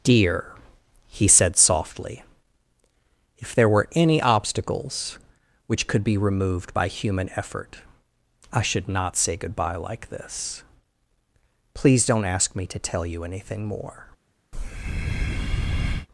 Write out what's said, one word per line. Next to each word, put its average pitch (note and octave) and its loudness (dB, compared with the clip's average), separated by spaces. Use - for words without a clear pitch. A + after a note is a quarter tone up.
"Dear," F#2+ 4
he - 0
said F#2 6
softly, - 2
"if - -14
there A2+ 6
were G#2 4
any D#3+ 4
obstacles - -2
which - -2
could A2 0
be G#2+ 2
removed F#2+ 0
by F#2 0
human F#2+ -2
effort - -8
I A2+ 2
should G2 -2
not F#2 -4
say - 0
goodbye F2 -6
like - -10
this. - -12
Please C3 4
don't A2 2
ask F#2 -2
me F#2 -6
to - -10
tell F2 -4
you E2+ -8
anything G2+ -8
more." - -10